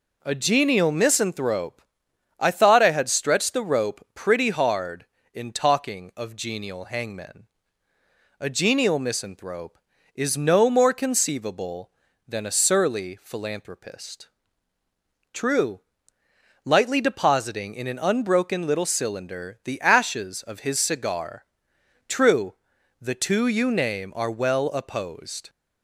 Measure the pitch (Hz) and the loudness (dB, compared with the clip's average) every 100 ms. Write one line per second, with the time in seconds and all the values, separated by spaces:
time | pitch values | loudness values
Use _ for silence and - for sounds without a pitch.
0 | _ _ 139 139 165 240 285 233 165 151 | _ _ -8 -4 2 2 4 4 2 2
1 | 254 - 196 175 127 104 85 _ _ _ | 2 2 0 -2 -2 -2 -4 _ _ _
2 | _ _ _ _ 165 180 208 233 214 151 | _ _ _ _ -2 4 6 8 6 2
3 | 123 - 143 180 - 254 202 127 107 - | -2 -2 2 0 0 -4 0 0 0 -4
4 | _ - - 240 247 156 131 101 90 87 | _ -6 0 2 2 2 0 0 -4 -12
5 | - _ _ - 120 - 147 143 - 98 | -18 _ _ -12 -10 0 2 2 -2 -12
6 | 90 - 117 110 120 110 101 92 92 120 | -14 -14 -14 -10 -8 -8 -8 -12 -8 -8
7 | 117 95 - - _ _ _ _ _ _ | -8 -12 -16 -20 _ _ _ _ _ _
8 | _ _ _ _ 143 131 190 269 233 151 | _ _ _ _ -6 0 2 4 2 0
9 | 127 - 104 92 95 87 85 _ _ _ | -2 -6 -8 -14 -12 -10 -12 _ _ _
10 | _ - 139 135 147 180 240 247 254 254 | _ -6 -4 0 4 6 6 6 4 2
11 | 262 247 - 135 107 95 92 87 95 _ | -2 0 0 -2 -6 -6 -8 -8 -14 _
12 | _ _ - 113 104 - - 190 170 110 | _ _ -8 -8 -2 0 2 4 2 -2
13 | 92 95 - 110 107 104 - 90 - - | -8 -12 -12 -8 -8 -8 -12 -18 -16 -16
14 | - - - _ _ _ _ _ _ _ | -16 -18 -20 _ _ _ _ _ _ _
15 | _ _ _ - 240 277 131 95 _ _ | _ _ _ -4 0 2 0 -4 _ _
16 | _ _ _ _ _ _ 131 160 233 277 | _ _ _ _ _ _ 2 4 4 0
17 | 254 - 165 135 117 104 101 117 127 127 | -2 0 2 2 -2 -8 -10 -8 -8 -2
18 | 165 240 208 180 180 185 160 151 175 - | 0 0 2 2 2 -4 -2 -2 -2 -2
19 | 117 98 92 92 90 107 - 135 170 233 | -4 -6 -10 -12 -12 -12 -10 -2 4 4
20 | - 120 95 95 - 104 135 135 - 151 | 2 -8 -8 -10 -12 -8 -4 -2 -2 -2
21 | 113 87 82 - _ _ _ _ _ _ | -4 -4 -8 -14 _ _ _ _ _ _
22 | _ - 262 143 95 _ _ _ _ _ | _ 4 6 4 0 _ _ _ _ _
23 | 120 127 - 202 247 220 254 214 120 101 | -8 -6 0 2 2 0 0 0 0 -2
24 | 95 - 117 113 127 131 147 139 - 117 | -8 -4 -4 -2 0 0 0 -4 -6 -8
25 | 92 80 - - - _ _ _ | -6 -10 -14 -14 -16 _ _ _